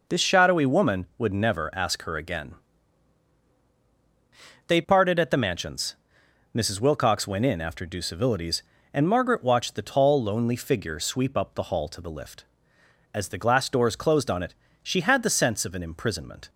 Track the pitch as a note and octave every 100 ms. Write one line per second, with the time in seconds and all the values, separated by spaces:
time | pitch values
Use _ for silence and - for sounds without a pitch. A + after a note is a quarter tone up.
0 | _ F3 - F#3+ F3+ F3 C#3 D#3+ D3+ F#2+
1 | F2+ - A2+ G2 A2+ E2 D#2 F#2+ F2+ -
2 | - D#2+ D#2 E2+ C#2 - _ _ _ _
3 | _ _ _ _ _ _ _ _ _ _
4 | _ _ _ - - - - E3+ D#3+ F#3+
5 | F#3 F3 D#3+ D3+ G2+ E2+ D#2+ C2+ - -
6 | _ _ _ _ _ A#2+ G#2 G2+ C3+ D3+
7 | A#2+ G#2 - G2 C3+ F2+ D#2+ - F2 F2+
8 | - E2+ B2+ G2 E2 - _ _ _ C#3
9 | D#3 A#3+ B3+ A#3 B2 B2 - - G#2+ C#3
10 | C#3 D3 G#2 A2 A#2 A#2+ - B2 E2 D#2
11 | - C3 C3 G#2 F#2+ - F#2 F2+ D2 -
12 | E2+ D2+ B1+ - _ _ _ _ _ _
13 | _ G#2+ F#2+ F#2+ A2+ B2+ - C3 A#2+ -
14 | - D#3 A#2+ F2+ F2 _ _ _ - F#3
15 | E3+ C4+ F#3 - C3+ G#2 G2+ F2+ E2 D#2+
16 | A#2 F2+ B1+ - -